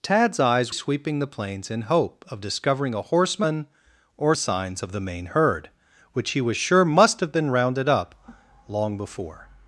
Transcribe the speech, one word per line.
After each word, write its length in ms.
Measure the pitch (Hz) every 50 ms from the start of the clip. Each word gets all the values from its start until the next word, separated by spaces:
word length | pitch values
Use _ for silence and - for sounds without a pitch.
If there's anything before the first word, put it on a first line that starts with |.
Tad's 380 | - - 196 220 233 233 175 -
eyes 340 | 139 120 120 123 123 113
sweeping 480 | - - - - 143 143 143 156 151 143
the 80 | 143
plains 420 | 139 - - 104 98 98 98 98 -
in 120 | 113 113
hope 420 | 110 104 160 170 127 90 _ _ - -
of 120 | 135 104
discovering 540 | 98 101 - - - 147 139 131 143 131 113
a 80 | 101
horseman 640 | - - 165 170 185 180 - - 165 156 156 156 147 _ _ _ _ _ _ _ _ _ _
or 200 | - 147 151 156
signs 480 | 151 - - 95 92 95 92 92 95
of 100 | - 92
the 80 | 92 104
main 280 | 95 92 87 87 90 87
herd, 420 | - 156 160 135 92 76 - - _ _ _ _ _ _ _ _
which 200 | _ 127 110 -
he 100 | - 139
was 160 | 123 117 107 -
sure 260 | - - 180 185 185
must 380 | 165 151 175 214 220 - -
have 100 | 185 156
been 180 | - 165 156 143
rounded 380 | 127 123 123 127 127 135 131 147
up 260 | 139 104 90 - - _ _ - - _ _ _ _ - _ -
long 300 | 104 107 107 107 104 101
before. 500 | 104 - - - 92 80 80 - - - - - -